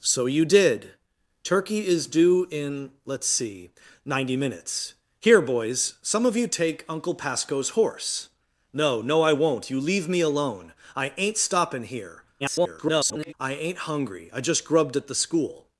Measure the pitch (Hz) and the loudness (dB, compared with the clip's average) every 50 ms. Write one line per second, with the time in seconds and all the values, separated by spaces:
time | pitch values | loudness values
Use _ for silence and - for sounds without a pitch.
0 | - - - 135 123 127 139 156 165 147 185 202 190 160 113 101 - - - _ | 0 0 0 0 0 0 2 0 4 6 6 6 6 6 2 0 -6 -16 -20 _
1 | _ _ _ _ _ _ _ _ _ - 180 196 185 196 214 214 208 185 175 165 | _ _ _ _ _ _ _ _ _ 0 0 0 0 -2 -4 -4 0 0 0 0
2 | 139 117 123 160 170 175 180 180 180 180 156 147 147 143 143 139 139 135 _ _ | 0 0 2 4 6 6 6 4 2 -2 -6 -8 -8 -8 -8 -10 -12 -14 _ _
3 | _ - 139 - - - - - 127 107 98 92 90 85 _ _ - - - _ | _ -10 -8 -4 -2 -2 -2 -2 -2 -6 -8 -14 -18 -20 _ _ -20 -20 -20 _
4 | _ 139 139 135 135 127 127 131 139 131 104 85 - - - - - - - _ | _ -4 -2 -2 -2 -2 -2 -2 -2 -4 -4 -8 -10 -8 -8 -6 -8 -10 -12 _
5 | _ _ _ _ - 220 233 196 160 127 127 120 110 110 127 - - - - _ | _ _ _ _ 6 8 8 8 6 2 -2 -2 -2 -2 -2 -2 -2 -2 -4 _
6 | - - - 214 240 254 202 233 240 - - - 170 165 156 160 - - 160 160 | -6 -2 0 2 2 2 2 0 -2 -2 0 0 0 -2 -2 -6 -10 -10 -8 -6
7 | - 180 170 - - 143 127 - - - 143 139 131 - - 220 220 143 - - | -4 -4 -4 -4 -4 -4 -4 -4 -4 -2 -2 -2 -2 0 2 2 2 2 0 -6
8 | - - - - - - _ _ _ _ _ _ _ _ - 135 156 147 123 110 | -8 -6 -6 -8 -10 -14 _ _ _ _ _ _ _ _ -2 0 0 2 2 0
9 | 107 127 156 160 160 156 151 135 160 156 131 107 - - 131 135 135 160 190 202 | 0 2 2 4 6 4 4 4 2 0 0 -2 -4 -6 -4 -2 0 0 0 0
10 | 160 160 185 175 165 151 143 147 147 135 110 92 85 82 - _ - - - 135 | 0 0 0 2 2 2 0 0 -2 -2 -4 -8 -14 -20 -20 _ -20 -12 -6 -6
11 | 135 139 - 180 190 208 214 - - - 190 175 170 170 151 127 117 107 127 117 | -6 -6 -4 -4 -4 -2 -2 -2 -2 0 2 0 0 0 -2 -10 -8 -8 -10 -10
12 | 98 85 80 - _ _ _ _ 135 139 - 160 175 170 165 - - 160 160 156 | -10 -12 -16 -20 _ _ _ _ -4 -2 0 0 0 -2 -2 -4 -2 0 2 2
13 | 135 - - 151 151 - 151 - 135 131 139 147 156 170 180 - - 160 151 147 | 2 0 -2 -4 -8 -10 -10 -8 -6 -6 -6 -4 -6 -6 -6 -6 -6 -4 -4 -4
14 | 139 117 98 87 82 - - 127 123 160 175 170 - - 151 165 156 143 - 143 | -4 -4 -6 -12 -14 -10 -8 -6 -2 0 -2 -2 0 4 4 4 4 4 0 -4
15 | - - 127 - - - 170 165 135 92 - - _ _ _ | -4 -2 -4 -4 -2 0 2 0 0 0 -4 -12 _ _ _